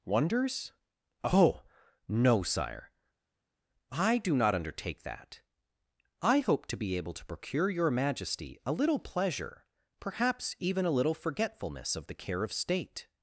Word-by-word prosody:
"Wonders? 235 - +1 0.5
Oh! 180 -2 +5 0.4
no, 115 -2 +5
sire. - - -3 1.0
I 225 +8 +3
do 180 - +1
not 105 -5 +4
undertake 80 -4 -5
that. - - -11 0.8
I 250 +5 +5
hope 255 - +1
to - - -4
be 95 -5 -2
able 85 -1 -5
to - - -10
procure 160 +9 -2
your 170 -5 +2
majesty 135 +3 -2
a - - 0
little 295 0 +2
pleasure, 195 - -3 0.3
perhaps 250 +1 -1
even 190 0 0
a 170 - +2
little 150 +4 +3
forgetfulness 165 - -3
of - - -9
the - - -10
care 90 +3 -4
of 110 - -4
state." 180 -2 -2
170 Hz, 140 wpm, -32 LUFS, -, 1.0 s, Oh